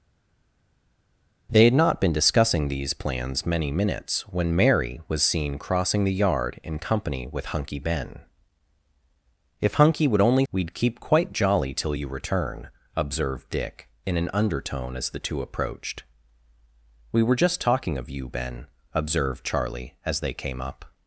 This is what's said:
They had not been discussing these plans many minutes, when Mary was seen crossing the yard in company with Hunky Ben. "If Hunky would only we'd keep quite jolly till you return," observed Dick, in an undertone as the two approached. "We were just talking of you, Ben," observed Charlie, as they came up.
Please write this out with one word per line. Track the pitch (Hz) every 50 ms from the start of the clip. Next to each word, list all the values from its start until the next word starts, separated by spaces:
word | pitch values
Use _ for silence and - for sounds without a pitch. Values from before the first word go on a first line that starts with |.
| _ _ _ _ _ _ _ _ _ _ _ _ _ _ _ _ _ _ _ _ _ _ _ _ _ _ _ _ _ -
They | - 110 113
had | 120 123
not | 139 160 170 - -
been | - 87
discussing | 78 78 - - - 120 113 - - 80 73 71
these | 69 67 67 67
plans | - _ - 73 65 62 64 65 67 - -
many | 87 85 82 78 71
minutes, | 69 85 104 101 67 52 - - - - - -
when | 92 90 85 85 82
Mary | 87 104 131 123 85 64 60 62 - - _
was | 80 76 -
seen | - - 82 76 71 71 69
crossing | - - 95 90 92 - - 104 101
the | 98
yard | 95 92 101 95 78 65 60 60 - -
in | - 78 80 76
company | - - 92 85 - 78 69 65 62
with | 64 73 71 -
Hunky | - - 78 69 - - 69
Ben. | 69 82 85 - 62 - - - - _ _ _ _ _ _ _ _ _ _ _ _ _ _ _ _ _ _ _ _ _ _ _ _ _ _ _
"If | - 104 -
Hunky | - 151 160 156 - 160
would | 135 110 95
only | 98 117 127 131 135 -
we'd | - 95 90 80 _
keep | - 123 120 - -
quite | - - 156 160 180 - -
jolly | - - 98 101 90 71 67 67
till | - - 78
you | 73 69 71
return," | 65 67 67 - - 95 92 78 60 53 55 57 62 _ _ _ _ _
observed | 85 78 71 71 80 76 67 65 64 _ _
Dick, | - 73 60 52 - - - _ _ _ _
in | 95 87
an | 85 85 -
undertone | - 101 110 104 85 69 - - - 67 64 62 64
as | 64 60 -
the | - -
two | - - 78 69
approached. | 65 - - - 67 55 - - - - - - - _ _ _ _ _ _ _ _ _ _ _ _ _ _ _ _ _ _ _ _ -
"We | - 117 113
were | 117 127
just | 123 170 180 - -
talking | - 123 120 131 - 90 76
of | 65 60 62
you, | 69 69 65 62
Ben," | - 64 62 62 60 58 64 _ _ _ _ _ -
observed | 80 78 76 - 80 69 67 65 - _
Charlie, | - - 71 64 57 57 60 64 64 _ _ _
as | - 80 -
they | 80 69 -
came | - - 71 64 64
up. | 64 67 - _ - - _ _ _